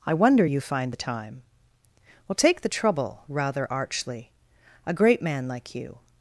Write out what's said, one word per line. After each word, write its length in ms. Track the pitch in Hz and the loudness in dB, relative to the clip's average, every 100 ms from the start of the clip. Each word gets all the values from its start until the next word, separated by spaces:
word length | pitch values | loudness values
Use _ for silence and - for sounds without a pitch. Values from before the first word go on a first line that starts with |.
I 80 | - | -2
wonder 320 | 160 233 269 | 4 6 6
you 160 | 165 139 | 4 0
find 320 | - 135 127 | -2 -4 -4
the 60 | |
time 480 | 120 - 117 107 127 _ _ _ _ _ _ _ _ - | -6 -6 -6 -10 -18 _ _ _ _ _ _ _ _ -8
well, 80 | |
take 260 | 196 311 359 | 2 4 4
the 80 | 214 | -4
trouble," 540 | - 220 151 113 110 - | 0 0 0 -4 -8 -8
rather 420 | 143 139 139 131 | -4 -2 -2 -4
archly; 600 | 131 131 - - 120 120 _ _ _ _ _ | -4 -4 -6 -8 -12 -16 _ _ _ _ _
"a 80 | - | -8
great 280 | 170 220 240 | 2 4 4
man 260 | 170 143 127 | 0 -4 -6
like 260 | 123 - | -8 -10
you." 260 | 123 123 - _ _ | -12 -12 -16 _ _